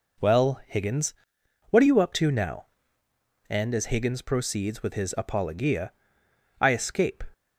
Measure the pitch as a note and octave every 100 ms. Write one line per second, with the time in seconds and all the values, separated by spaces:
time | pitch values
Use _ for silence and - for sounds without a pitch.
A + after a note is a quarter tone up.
0 | _ _ G2+ A#2+ C3 C3 - G#2+ G2+ C3+
1 | D3+ _ _ _ _ _ _ A3 C#4 B3+
2 | F3 - D#3 B2+ F2 A1 - _ _ _
3 | _ _ _ _ _ G#2+ A2+ A#2 - A#2+
4 | A#2+ B2+ - B2+ - G#2 G2+ A2 G#2+ -
5 | F#2+ - - G#2+ E2+ E2 C#3+ F#2+ F2 _
6 | _ _ _ _ _ _ C3+ A#2 - -
7 | F#3 - - _ _